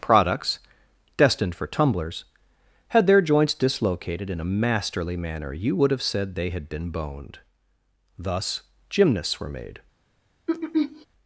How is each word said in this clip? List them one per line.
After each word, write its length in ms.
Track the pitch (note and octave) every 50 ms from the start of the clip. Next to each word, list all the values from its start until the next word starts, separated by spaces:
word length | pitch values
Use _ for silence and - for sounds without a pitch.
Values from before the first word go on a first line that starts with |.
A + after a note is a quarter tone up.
Products, 560 | - - A#2 G#2 F2+ F2 G2 D3 - - - - _ _ _ _ _ _ _ _ _ _ _
destined 380 | - D3+ B2 - - G#2 F2+ F2
for 140 | - -
tumblers, 580 | - - - D3+ C#3 G#2 F2 D#2+ E2 - - - _ _ _ _ _ _ _ _ _ _ _ _ _
had 180 | - A3+ F#3+
their 140 | F3+ G3 G3
joints 320 | F3+ D3+ D3 D3+ D3+ D3 -
dislocated 760 | - C3 C3 - - A2+ G2 F2+ E2+ - - E2+ F#2 G2+ F#2+
in 120 | F#2 E2
a 40 | D#2+
masterly 720 | F2+ F#2+ G#2 A2+ A#2+ A#2 G#2 - - - F#2+ E2 F2 F2+
manner 380 | F2 E2+ E2 D#2+ D#2 D2 C#2 C#2
you 220 | E2 F#2+ B2+ F3+
would 180 | F#3 C#3 C3+
have 100 | C#3 B2+
said 320 | - - - G2+ G2+ G2 F2+
they 160 | F2 F2 F2+
had 180 | E2+ F2 D2
been 220 | - D#2 D#2 E2+ F2
boned. 500 | E2 E2 D#2 D2 C#2+ D2 B1 - - - _ _ _ _ _ _ _ _ _ _ _ _ _ _ _
Thus 440 | - E2+ F#2+ F2+ F#2+ - - - - _ _ _ _ _ _
gymnasts 500 | - - G3 E3+ A2+ E2+ - - - -
were 100 | - D2+
made. 320 | C#2+ B1+ A1+ G1+ - - _ _ _ _ _ _ _ _ _ _ _ _ _ - E4 E4 E4 D#4 - D#4+ C#4+ - - - - _ _ _ _